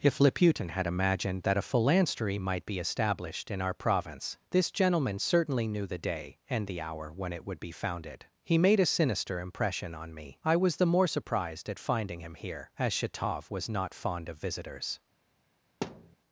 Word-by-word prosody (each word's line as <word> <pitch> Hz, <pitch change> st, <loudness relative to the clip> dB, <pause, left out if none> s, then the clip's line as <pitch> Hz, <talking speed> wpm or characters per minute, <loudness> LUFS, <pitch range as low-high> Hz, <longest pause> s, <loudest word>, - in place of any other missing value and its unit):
If 145 Hz, -1 st, +5 dB
Liputin 140 Hz, -, +5 dB
had 95 Hz, +1 st, -1 dB
imagined 95 Hz, +1 st, 0 dB
that 100 Hz, 0 st, +3 dB
a 100 Hz, -, -1 dB
phalanstery 120 Hz, -, +3 dB
might 95 Hz, -1 st, -2 dB
be 100 Hz, -3 st, -3 dB
established 85 Hz, -, -2 dB
in 95 Hz, -, -3 dB
our 95 Hz, 0 st, -1 dB
province, -, -, -1 dB
this 185 Hz, -1 st, +3 dB
gentleman 170 Hz, -, +2 dB
certainly 145 Hz, -, +2 dB
knew 105 Hz, -2 st, -3 dB
the 90 Hz, -2 st, -6 dB
day -, -, -5 dB
and 110 Hz, -4 st, 0 dB
the 90 Hz, -4 st, -5 dB
hour 80 Hz, -1 st, -7 dB
when 90 Hz, 0 st, -5 dB
it 85 Hz, -1 st, -8 dB
would 95 Hz, -5 st, -6 dB
be 85 Hz, -, -8 dB
founded. 85 Hz, -4 st, -6 dB, 0.2 s
He 165 Hz, -, +4 dB
made 195 Hz, +5 st, +7 dB
a 185 Hz, -, +6 dB
sinister 130 Hz, -, +2 dB
impression 90 Hz, -1 st, -3 dB
on 80 Hz, 0 st, -10 dB
me. 75 Hz, -3 st, -14 dB
I 160 Hz, +1 st, +5 dB
was 180 Hz, -4 st, +3 dB
the 180 Hz, -, +5 dB
more 180 Hz, +2 st, +5 dB
surprised -, -, -3 dB
at -, -, -4 dB
finding 100 Hz, -7 st, -2 dB
him 85 Hz, 0 st, -11 dB
here, -, -, -9 dB
as -, -, +1 dB
Shatov -, -, -2 dB
was -, -, -4 dB
not 95 Hz, -4 st, -2 dB
fond 85 Hz, -2 st, -4 dB
of 80 Hz, -, -8 dB
visitors. -, -, -5 dB
100 Hz, 185 wpm, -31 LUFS, 85-145 Hz, 0.2 s, made